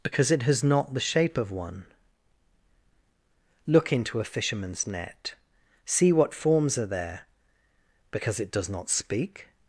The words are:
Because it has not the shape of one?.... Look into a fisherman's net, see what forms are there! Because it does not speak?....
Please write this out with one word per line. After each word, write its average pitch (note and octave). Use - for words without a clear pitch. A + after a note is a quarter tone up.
Because -
it D3
has C3
not C#3+
the C3
shape E3
of G2+
one?.... F2+
Look D#3
into A#2+
a G#2+
fisherman's G2
net, -
see F3+
what D#3
forms D3+
are A2+
there! F2+
Because -
it G2
does G2
not F#2
speak?.... -